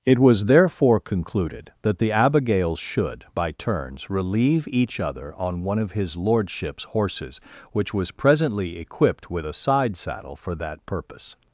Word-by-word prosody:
It 130 0 +6
was 120 -6 +6
therefore 140 -6 +6
concluded 90 -2 -4
that 105 -4 0
the 110 -1 +2
Abigails 110 - +3
should, - - -4
by - - -1
turns, 65 0 -6
relieve 110 - +1
each 125 -2 -1
other - - -6
on 90 -1 -4
one 100 +2 -1
of 110 -4 -2
his 95 -5 -4
lordship's 105 +1 -1
horses, 105 -4 -4 0.4
which 105 - -1
was 95 -4 -2
presently 115 - +2
equipped 85 - 0
with 85 -2 -4
a 75 - -6
side 135 - +1
saddle - - -9
for 90 - -7
that 80 -1 -9
purpose. - - -9
105 Hz, 155 wpm, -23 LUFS, 90-125 Hz, 0.4 s, It